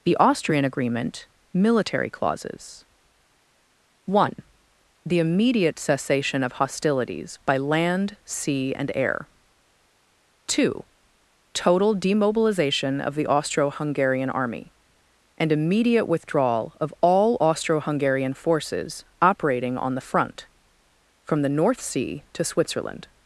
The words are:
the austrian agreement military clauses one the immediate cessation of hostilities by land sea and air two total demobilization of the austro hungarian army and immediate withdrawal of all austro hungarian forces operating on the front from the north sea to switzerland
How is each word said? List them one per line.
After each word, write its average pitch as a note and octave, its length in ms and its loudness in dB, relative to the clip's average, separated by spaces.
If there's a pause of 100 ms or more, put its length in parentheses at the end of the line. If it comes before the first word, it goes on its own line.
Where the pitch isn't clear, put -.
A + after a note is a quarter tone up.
the F3 160 2
austrian D#3+ 460 4
agreement B2 600 -4 (260)
military G#3+ 560 2
clauses - 760 -6 (1200)
one F#3+ 280 4 (720)
the E3+ 140 2
immediate F3+ 580 2
cessation C#3 680 0
of B2 100 -4
hostilities B2+ 920 -4
by C3+ 140 2
land E3+ 680 -2
sea C3+ 480 -4
and - 220 -6
air - 340 -2 (1200)
two - 380 0 (680)
total F#3+ 400 2
demobilization G3 1040 0
of C#3+ 140 -4
the D3 140 -2
austro C#3+ 420 2
hungarian C3+ 640 -2
army A#2+ 400 -4 (640)
and D#3+ 140 0
immediate G#3 540 2
withdrawal C3 760 0
of D3+ 200 -4
all G3 380 4
austro D#3+ 420 2
hungarian C3+ 540 0
forces D3+ 680 -4 (200)
operating B2+ 560 2
on B2+ 160 -2
the C3 80 -4
front - 440 -2 (760)
from D3+ 180 0
the C#3 100 0
north E3 300 0
sea A#2+ 420 -6 (120)
to E3 100 -4
switzerland - 640 -4 (200)